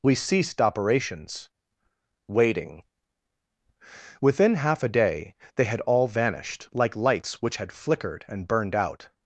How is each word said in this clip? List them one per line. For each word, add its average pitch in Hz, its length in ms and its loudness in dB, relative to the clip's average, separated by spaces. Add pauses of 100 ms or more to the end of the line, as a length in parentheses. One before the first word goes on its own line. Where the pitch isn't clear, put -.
We 131 120 6
ceased - 440 -2
operations, 104 880 0 (760)
waiting. 101 560 0 (1400)
Within 196 340 4
half 151 280 0
a 127 60 -2
day 98 460 0 (200)
they 127 100 2
had 107 160 -4
all 123 260 2
vanished, 107 640 -4
like 120 240 0
lights 110 460 -2
which 117 160 -4
had 92 160 -8
flickered - 540 -4
and 98 200 -10
burned 107 280 -2
out. 92 340 -4 (160)